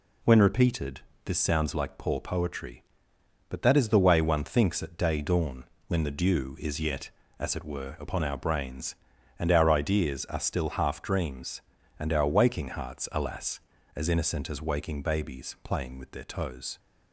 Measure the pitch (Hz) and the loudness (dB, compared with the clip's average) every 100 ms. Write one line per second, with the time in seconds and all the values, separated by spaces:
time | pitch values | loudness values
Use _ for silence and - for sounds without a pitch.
0 | _ _ - 113 101 101 127 - 69 69 | _ _ 6 8 8 6 2 2 -8 -8
1 | - _ - 90 - 80 76 78 71 - | -18 _ -6 -4 2 2 2 -2 -4 -4
2 | - 71 - 90 87 - 64 60 _ _ | -4 -4 -2 -2 -2 -4 -12 -14 _ _
3 | _ _ _ _ _ - 120 143 113 104 | _ _ _ _ _ 0 4 4 4 6
4 | 92 82 80 78 73 127 98 - 80 82 | 8 6 4 0 2 2 2 0 -10 -2
5 | 87 78 76 87 78 64 - _ _ 82 | 0 0 2 0 0 -6 -14 _ _ 0
6 | 76 71 90 82 65 67 78 73 78 69 | 0 0 2 2 -2 -6 -6 -4 -4 -4
7 | - _ _ _ 73 78 78 71 67 69 | -10 _ _ _ -6 -6 -6 -8 -8 -10
8 | 73 92 76 69 82 76 65 65 - - | -4 -2 -2 -2 -2 -2 -4 -8 -12 -14
9 | _ _ _ _ 85 85 80 76 73 101 | _ _ _ _ 4 6 6 4 2 2
10 | 78 67 - 76 - - 78 - 73 - | 0 -4 -6 -6 -4 -2 -2 -2 -2 -4
11 | - 98 82 65 - - _ _ _ _ | -2 -2 -2 -6 -12 -14 _ _ _ _
12 | 80 78 73 85 120 82 69 - 64 - | -2 2 2 4 4 2 -6 -6 -8 -10
13 | - 73 69 60 - - _ _ _ 73 | -6 -4 -4 -6 -10 -12 _ _ _ -4
14 | 78 82 82 78 71 71 76 73 - 73 | 0 0 0 -4 -6 -6 -4 -4 -4 -4
15 | 71 78 73 64 - - - 80 64 65 | -2 -2 -4 -10 -14 -16 -4 -4 -4 -10
16 | 65 67 - - 76 64 - - _ _ | -12 -14 -10 -8 -8 -8 -14 -14 _ _
17 | _ | _